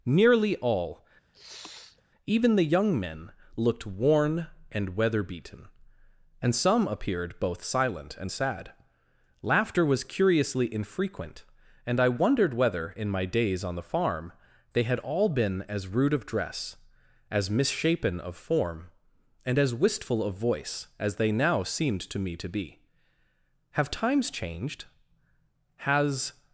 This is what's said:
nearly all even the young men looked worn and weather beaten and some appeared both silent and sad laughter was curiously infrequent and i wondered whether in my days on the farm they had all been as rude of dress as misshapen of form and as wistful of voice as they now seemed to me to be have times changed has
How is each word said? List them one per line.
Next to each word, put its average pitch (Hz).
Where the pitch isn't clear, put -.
nearly 214
all 90
even 226
the 185
young 170
men 82
looked 113
worn 151
and 95
weather 110
beaten -
and 123
some 208
appeared 87
both 90
silent 98
and 92
sad 120
laughter 170
was 135
curiously 147
infrequent 107
and 123
i 127
wondered 170
whether 95
in 104
my 95
days 98
on 87
the 87
farm 87
they 120
had 120
all 175
been 104
as 101
rude 131
of 139
dress -
as 101
misshapen 120
of 87
form 90
and 127
as 135
wistful 120
of 98
voice 104
as 104
they 110
now 123
seemed 110
to -
me 90
to -
be 90
have 143
times 262
changed 87
has 143